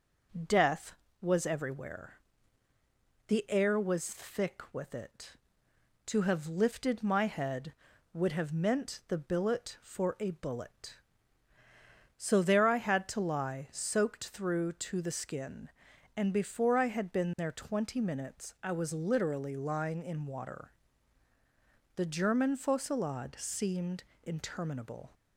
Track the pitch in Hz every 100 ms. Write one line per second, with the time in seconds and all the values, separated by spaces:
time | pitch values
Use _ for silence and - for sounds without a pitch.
0 | _ _ _ 180 165 202 147 - - -
1 | _ _ 175 175 156 151 135 139 139 -
2 | - - _ _ _ _ _ _ _ _
3 | _ _ - 208 - 196 202 208 185 175
4 | - - - - 190 - - - 143 123
5 | - _ - - _ _ _ _ _ _
6 | - 220 185 170 151 165 233 - 262 226
7 | 208 196 208 - 135 131 147 - - _
8 | _ 165 180 156 156 160 190 269 - -
9 | - 175 - 175 202 240 - - - -
10 | 185 - 208 165 147 120 - _ - -
11 | _ _ _ _ _ _ - - - -
12 | _ _ - 202 175 202 220 233 220 190
13 | 190 220 180 151 135 135 143 - - 214
14 | 214 - - - 185 170 170 170 - 185
15 | 170 - - 147 135 - - _ - -
16 | _ - 196 196 190 - 233 247 254 220
17 | 190 185 175 175 160 - - 208 214 254
18 | 208 139 135 - - - 185 170 160 156
19 | 170 254 170 143 139 135 143 156 160 160
20 | 147 156 143 131 123 - - _ _ _
21 | _ _ _ _ _ _ _ _ _ -
22 | 175 156 196 240 269 269 - 269 - 277
23 | 160 131 135 - - - 202 180 175 180
24 | - _ - 160 - - 165 131 113 120
25 | - _ _